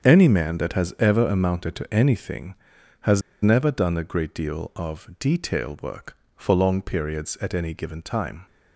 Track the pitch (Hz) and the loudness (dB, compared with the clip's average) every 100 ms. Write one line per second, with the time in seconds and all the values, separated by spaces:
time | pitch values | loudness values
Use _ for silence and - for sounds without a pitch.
0 | 127 175 170 95 80 85 85 - 85 - | 8 8 8 6 2 -2 -2 -2 -4 2
1 | 107 107 95 92 90 87 85 - - 107 | 2 4 2 0 0 -2 -6 -10 -4 2
2 | 143 117 - - 78 - _ _ _ _ | 2 0 -4 -12 -12 -18 _ _ _ _
3 | - 101 - _ 104 120 147 143 90 85 | 0 0 0 _ 2 4 0 -2 -2 -2
4 | 82 87 80 - 76 78 82 - 82 78 | -4 -4 -4 -6 -6 -6 -10 -8 -10 -10
5 | - 87 131 170 - 76 60 73 64 50 | -16 -6 -2 -2 -4 -6 -6 -8 -10 -12
6 | - _ _ _ - 92 95 95 - 90 | -16 _ _ _ 0 2 2 0 -4 -6
7 | 76 78 78 - 101 90 82 80 80 82 | -4 -6 -8 -8 -6 -4 -6 -8 -10 -10
8 | - 117 78 53 - _ _ | -8 -6 -6 -10 -20 _ _